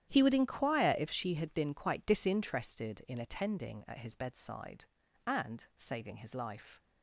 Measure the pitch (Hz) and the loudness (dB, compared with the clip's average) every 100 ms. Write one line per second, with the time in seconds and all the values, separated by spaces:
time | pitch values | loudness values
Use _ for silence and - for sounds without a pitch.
0 | _ 277 269 262 262 - 277 302 175 - | _ 6 8 6 2 2 2 4 4 4
1 | 151 - 185 160 160 - 147 143 185 - | 0 -2 0 -2 -2 -2 -2 -2 -4 -2
2 | - 214 190 208 208 127 - - 110 107 | 4 4 6 2 0 -2 0 -2 -2 -6
3 | - 123 117 - 202 196 113 107 - 117 | -6 -6 -6 -4 -2 -2 -6 -10 -12 -10
4 | 113 - 127 - - 110 101 98 - _ | -6 -4 -4 -2 -4 -4 -10 -12 -18 _
5 | _ _ - 254 110 - - - - 117 | _ _ -4 -2 -2 -8 -12 -4 -2 -2
6 | 113 107 107 127 117 107 - - _ _ | -6 -10 -6 -4 -4 -6 -14 -20 _ _